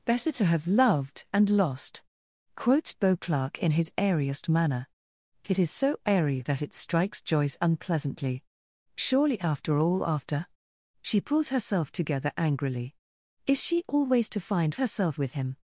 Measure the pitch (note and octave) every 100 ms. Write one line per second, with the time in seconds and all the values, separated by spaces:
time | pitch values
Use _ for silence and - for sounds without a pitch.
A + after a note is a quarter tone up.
0 | - A#3+ D#4+ - F3+ E3 E3 G#3 B3+ D3+
1 | C#3 - - G3+ G3+ G#3 D#3+ C3 - -
2 | _ _ _ _ _ - A#3+ C#4+ - -
3 | F#3+ F#3 - C#3+ C3 - E3 D3+ E3 -
4 | G3+ E3 C#3 C#3 - E3 E3 B2 C3 _
5 | _ _ _ _ - F#3+ E3+ - C#4 D4
6 | - G3 D3+ C3 B2+ C3+ D3 - - E3+
7 | G3 - - D#3 C#3+ - E3+ E3 - D#3+
8 | C#3 B2 C3+ B2+ _ _ _ _ _ -
9 | - C4 D4 B3 E3 D3 - D3 E3 F#3
10 | - D3+ - D3 F3 _ _ _ _ _
11 | - G#3+ - D4+ D4+ C4 - F#3+ D3+ -
12 | D#3+ C#3 C#3+ - D#3+ C#3 C#3 B2 B2 _
13 | _ _ _ _ - C#4 - E4+ - D4
14 | C4+ B3+ A3+ G3+ - F#3 D#3+ - B3+ -
15 | F3+ D3 C3+ C#3+ C3 C3 _